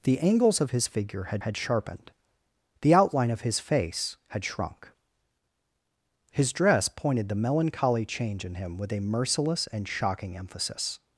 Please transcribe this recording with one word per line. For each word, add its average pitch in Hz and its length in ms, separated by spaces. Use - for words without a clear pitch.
The 131 160
angles 220 400
of 139 120
his 123 160
figure 101 380
had 104 180
had 104 180
sharpened. - 560
The 151 120
outline 143 380
of 110 80
his 117 180
face - 580
had 101 160
shrunk. - 460
His 135 220
dress 147 360
pointed 120 400
the 104 60
melancholy 127 720
change 104 380
in 90 120
him 90 220
with 101 140
a 104 80
merciless 127 680
and 104 200
shocking 95 480
emphasis. - 640